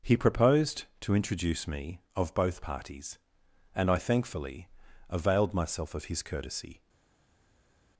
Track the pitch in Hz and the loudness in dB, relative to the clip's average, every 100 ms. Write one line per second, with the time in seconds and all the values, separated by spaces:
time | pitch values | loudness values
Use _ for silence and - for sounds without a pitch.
0 | - 117 120 - 120 147 151 - - _ | 4 4 4 6 6 6 2 -6 -14 _
1 | - 101 98 90 85 80 - 73 73 87 | 0 2 2 -2 0 -2 -4 -6 -8 -12
2 | _ - 85 - 92 87 - 67 - 71 | _ -4 -2 2 0 -2 -8 -8 -10 -14
3 | - - _ _ _ _ _ - 95 90 | -14 -18 _ _ _ _ _ 0 2 2
4 | - 123 120 85 69 67 90 - - - | 4 0 0 -6 -8 -10 -16 -20 -20 -20
5 | - 90 95 98 101 92 82 - 80 82 | -6 -2 2 4 4 0 -2 -4 -6 -8
6 | - 85 - 73 - - - - _ _ | -6 -8 -6 -8 -6 -10 -12 -20 _ _
7 | _ _ _ _ _ _ _ _ _ | _ _ _ _ _ _ _ _ _